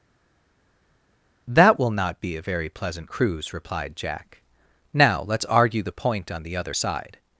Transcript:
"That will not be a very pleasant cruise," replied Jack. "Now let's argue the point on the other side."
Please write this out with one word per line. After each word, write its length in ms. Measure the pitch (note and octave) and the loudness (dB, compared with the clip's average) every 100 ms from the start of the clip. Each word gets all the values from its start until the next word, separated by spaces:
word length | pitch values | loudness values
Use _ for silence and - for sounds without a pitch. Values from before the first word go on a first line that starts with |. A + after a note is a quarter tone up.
| _ _ _ _ _ _ _ _ _ _ _ _ _ _ - | _ _ _ _ _ _ _ _ _ _ _ _ _ _ 0
"That 320 | B2 G3 A3 | 8 8 6
will 120 | B2 | 2
not 300 | G#2 F2+ F2 | 0 -2 -4
be 160 | F#2 D#2+ | -6 -6
a 40 | |
very 300 | F2+ F2 D#2 | -4 -4 -4
pleasant 400 | - F#2 E2+ D#2+ | -6 -8 -8 -12
cruise," 440 | - A#2+ D#2+ - | 0 0 0 -8
replied 420 | E2+ - E2+ D2 | -12 -8 -6 -6
Jack. 440 | D#2 E2 D2+ - - _ _ _ _ _ | -8 -8 -8 -12 -20 _ _ _ _ _
"Now 300 | C#3+ C#3 E2 F2 | 2 4 2 -2
let's 180 | A2 | -4
argue 380 | - A2+ A#2+ A2 | 2 4 4 2
the 80 | F#2+ | -4
point 400 | - B2+ G#2+ E2+ | -4 -2 -2 -6
on 120 | E2+ | -10
the 120 | D#2+ | -6
other 180 | F2+ E2 | -6 -4
side." 460 | - G#2+ D#2 - - _ | -4 -4 -4 -8 -20 _